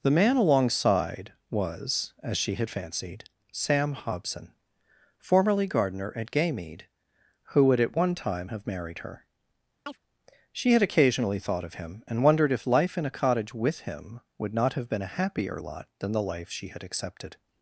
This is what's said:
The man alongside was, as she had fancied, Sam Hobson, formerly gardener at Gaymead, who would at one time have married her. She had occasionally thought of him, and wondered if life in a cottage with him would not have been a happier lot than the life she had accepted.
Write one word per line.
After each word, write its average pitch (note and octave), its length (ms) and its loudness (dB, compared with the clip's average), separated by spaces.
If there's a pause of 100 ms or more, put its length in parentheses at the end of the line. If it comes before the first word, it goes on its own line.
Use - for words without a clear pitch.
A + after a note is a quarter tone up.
The C#3 80 4
man G3+ 240 4
alongside A2+ 960 2 (180)
was, F#2 600 -4 (100)
as A2 120 -4
she - 200 -2
had A2 160 -2
fancied, F2+ 560 -8 (260)
Sam D3 420 0
Hobson, - 600 -8 (640)
formerly G3 500 2
gardener G2 480 -2
at A2+ 160 -6
Gaymead, A#2 520 -2 (680)
who C#3 160 6
would B2+ 160 6
at - 160 0
one F3+ 180 0
time F2+ 320 -4
have G#2+ 200 -8
married F2 320 -6
her. - 260 -12 (1300)
She B3 200 2
had A#3 100 6
occasionally A#2+ 560 4
thought F#2 240 -2
of E2+ 120 -10
him, F2 320 -10
and A#2 160 -2
wondered D3+ 280 6
if B2+ 160 -2
life C#3 280 2
in D#3 120 -2
a B2+ 40 -4
cottage A#2+ 440 -2
with A#2+ 260 -2
him E2+ 400 -10 (160)
would G#2 160 -6
not A#2 200 2
have A#2+ 140 -6
been G#2 140 -2
a F#2+ 160 -8
happier F3+ 420 -4
lot D#2+ 300 -10 (120)
than G2+ 120 -4
the A2 100 0
life F2 280 -6
she - 180 -10
had F2+ 160 -12
accepted. - 540 -10 (240)